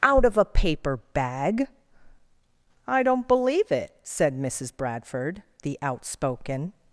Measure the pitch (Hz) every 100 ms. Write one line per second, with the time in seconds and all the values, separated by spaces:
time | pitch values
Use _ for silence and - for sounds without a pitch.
0 | 269 269 247 208 196 - 196 151 143 131
1 | _ 143 127 131 147 226 269 _ _ _
2 | - - _ _ _ _ _ _ - 262
3 | 254 254 247 254 254 330 427 127 - _
4 | - - 156 131 135 - 131 - 131 117
5 | - 131 135 196 _ _ 147 135 143 123
6 | - - 139 123 - 135 165 _ _